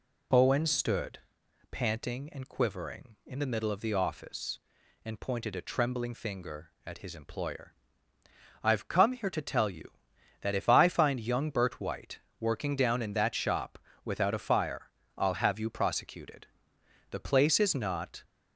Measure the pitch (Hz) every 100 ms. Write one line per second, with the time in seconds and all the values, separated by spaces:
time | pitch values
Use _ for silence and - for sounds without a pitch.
0 | _ _ _ 127 131 139 160 - - 95
1 | 67 - _ _ _ _ _ - 113 113
2 | - 123 143 139 127 - 117 95 80 69
3 | - - - 139 139 113 107 104 113 101
4 | 90 - - - - - _ _ _ _
5 | 113 110 - 120 113 87 - - 123 123
6 | 120 117 107 98 85 76 80 _ - 85
7 | 92 82 76 - 85 73 - _ _ _
8 | _ _ _ - - - 110 110 - 170
9 | 226 254 196 - 143 131 107 85 - _
10 | _ _ _ _ 101 101 - 127 175 -
11 | 147 131 110 123 151 120 123 - 92 71
12 | - - _ _ 113 113 143 135 123 123
13 | 107 104 110 - - 85 - - _ _
14 | - 98 101 107 - 113 82 67 - _
15 | _ - 98 92 110 101 110 - 98 -
16 | - - 71 - - _ _ _ _ _
17 | _ - - 135 151 - 208 135 104 85
18 | 85 - - _ _